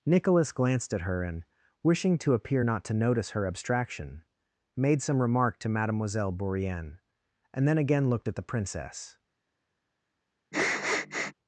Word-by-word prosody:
Nicholas 175 -1 +4
glanced 125 -3 0
at 105 - -1
her 90 0 -3
and, 85 -1 -7 0.4
wishing 170 +2 +4
to 145 -3 +2
appear 125 +3 +1
not 115 -5 0
to 110 - -4
notice 115 0 +1
her 105 -2 -2
abstraction, 90 - -4 0.5
made 140 +1 +3
some 135 -2 +1
remark 125 0 +2
to 115 - -4
Mademoiselle 110 -2 -1
Bourienne 95 -4 -5 0.5
and 135 +2 +2
then 155 +1 +4
again 140 -3 +3
looked 115 -2 -1
at 105 - -3
the 100 - -7
princess. 100 -1 -7
115 Hz, 135 wpm, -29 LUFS, 95-135 Hz, 0.5 s, Nicholas